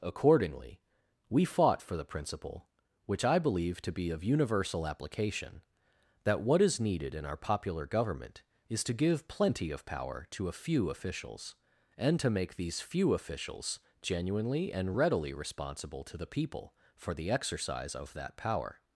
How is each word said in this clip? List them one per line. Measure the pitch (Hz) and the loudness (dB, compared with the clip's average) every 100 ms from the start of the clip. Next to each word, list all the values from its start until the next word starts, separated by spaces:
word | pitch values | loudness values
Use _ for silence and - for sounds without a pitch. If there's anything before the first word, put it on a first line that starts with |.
Accordingly | 87 - 139 156 90 67 60 - _ _ _ _ _ | -6 4 8 8 4 -4 -12 -18 _ _ _ _ _
we | 151 | 2
fought | 180 - 156 87 | 4 6 6 6
for | - | -2
the | 85 | -6
principle, | 71 87 85 76 80 82 _ _ _ _ | -4 -6 -6 -8 -8 -10 _ _ _ _
which | - 98 | -4 2
I | 120 170 | 4 4
believe | 151 92 85 90 | 4 2 0 -2
to | - | -6
be | 90 85 | -2 -2
of | 80 | 0
universal | 95 151 127 104 95 87 | 2 2 4 2 2 -2
application, | 78 76 76 - 104 - - - _ _ _ _ _ _ | -2 -4 -8 -2 -2 -2 -8 -14 _ _ _ _ _ _
that | 104 95 | 0 2
what | 113 175 | 4 6
is | 202 - | 6 4
needed | 107 87 69 | 2 2 -2
in | 76 | -4
our | 73 73 | -6 -6
popular | - 104 98 80 | 0 0 0 -4
government | 73 110 117 73 - - _ _ _ | 0 0 0 -4 -8 -16 _ _ _
is | 110 | -4
to | - | -2
give | 117 156 156 - | 2 4 2 -2
plenty | - 202 - 82 | 2 2 2 -2
of | 69 | -4
power | - 67 65 64 87 | -6 -6 -4 -8 -10
to | - 92 | -4 -4
a | |
few | - - 156 90 | -4 0 2 2
officials, | - 95 - - 53 - - _ _ _ - | -2 -6 -6 -10 -12 -14 -16 _ _ _ 0
and | 127 170 | 2 4
to | 127 | 2
make | 101 90 | 2 0
these | - 87 - | -4 -4 -4
few | - 175 185 | -4 0 2
officials | 90 - 76 - - - - _ _ | 2 -2 -8 -8 -8 -8 -8 _ _
genuinely | - 87 90 104 113 147 185 | -4 -2 0 0 0 -2 -2
and | 95 92 | -2 0
readily | 98 165 107 71 | 2 2 2 -2
responsible | 69 80 - 71 71 76 67 | -6 -8 -6 -8 -8 -10 -10
to | - 80 | -10 -10
the | 87 | -6
people | - 156 - - _ _ | -4 -4 -6 -12 _ _
for | _ - | _ -6
the | 80 82 | -4 -2
exercise | 127 - 85 - 64 69 | -2 -2 -6 -4 -6 -6
of | 65 73 | -8 -10
that | - 69 - | -10 -12 -6
power. | 110 101 53 - _ | -2 -2 -4 -12 _